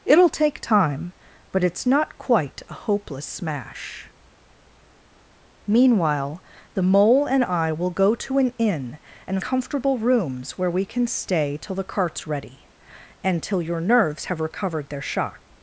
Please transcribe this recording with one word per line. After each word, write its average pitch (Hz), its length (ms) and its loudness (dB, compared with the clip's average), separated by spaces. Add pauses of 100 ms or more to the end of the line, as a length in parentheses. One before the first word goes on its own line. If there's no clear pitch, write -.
It'll 330 240 8
take - 300 0
time, 170 540 0 (380)
but 185 120 2
it's 175 220 -2
not 285 320 0
quite 160 520 0
a - 40 -12
hopeless 180 520 -4
smash. - 880 -10 (1600)
Meanwhile, 180 760 2 (320)
the 190 80 -2
Mole 202 440 6
and 277 180 2
I 165 280 0
will 175 200 -2
go 196 240 2
to 262 220 -4
an 262 200 2
inn 151 400 -2 (300)
and 190 160 -2
comfortable 262 580 -2
rooms 214 600 0
where 180 140 0
we 185 140 0
can 240 220 -2
stay 151 540 -2
till - 140 -8
the 190 80 -4
cart's - 420 -4
ready, 139 440 -8 (540)
and 180 200 -2
till 185 180 -2
your 165 200 -4
nerves 180 440 0
have 160 160 -4
recovered 156 480 -6
their 139 120 -8
shock." - 400 -6 (220)